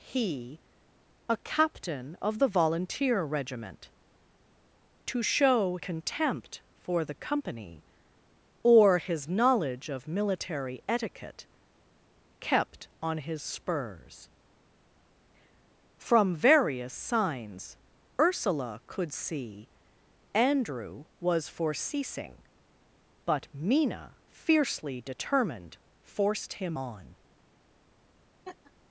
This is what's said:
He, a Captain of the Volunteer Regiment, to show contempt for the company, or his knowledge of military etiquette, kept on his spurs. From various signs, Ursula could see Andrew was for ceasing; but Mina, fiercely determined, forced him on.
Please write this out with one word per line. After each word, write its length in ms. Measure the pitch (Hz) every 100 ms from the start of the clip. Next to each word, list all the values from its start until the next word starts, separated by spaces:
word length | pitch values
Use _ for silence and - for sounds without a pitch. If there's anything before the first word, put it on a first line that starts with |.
He, 560 | - 262 214 139 120 156 _ _ _ _ _ _ -
a 80 | 226
Captain 800 | - - 311 - - 139 127 165
of 180 | 208 220
the 100 | 269
Volunteer 720 | 180 160 165 180 - 269 220
Regiment, 680 | 151 147 131 123 104 - - _ _ _ _ _ _ _ _ _ _ _
to 180 | - 247
show 540 | 220 - 277 247 185 180
contempt 880 | - 160 - - 311 147 - - _
for 320 | _ - 175
the 100 | 151
company, 720 | 139 - 294 202 117 95 80 _ _ _ _ _ _ _ _
or 340 | 240 233 202 180
his 300 | - 160 139
knowledge 600 | 185 247 247 147 127 -
of 200 | 135 151
military 720 | 180 208 185 - 151 131 127 -
etiquette, 580 | 233 226 - 73 - - _ _ _ _ _ _ _ _ _
kept 480 | - 233 - - - _
on 180 | 165 160
his 260 | 143 156
spurs. 840 | - - - 160 120 90 - - - _ _ _ _ _ _ _ _ _ _ _ _ _ _ _ _ _
From 380 | - 233 196
various 600 | 160 220 302 185 127 123
signs, 840 | - - 233 190 135 107 98 - - _ _ _ -
Ursula 600 | 330 370 214 156 123 110 -
could 260 | - 165
see 540 | - - 156 120 101 110 _ _ _ _ _ _
Andrew 680 | 208 262 285 220 127 95 98 - _
was 280 | 175 170 -
for 260 | - 160
ceasing; 680 | 147 - 285 262 - 80 64 _ _ _ _ _ _ _ _
but 220 | - 147 -
Mina, 640 | 139 165 285 277 90 73 -
fiercely 760 | _ - - 311 285 - 151 127
determined, 800 | 127 127 - 277 208 110 87 - _ _
forced 520 | - - 202 208 -
him 220 | - 180
on. 440 | 151 131 104 85 90 _ _ _ _ _ _ _ _ _ _ _ _ 381 - - _ _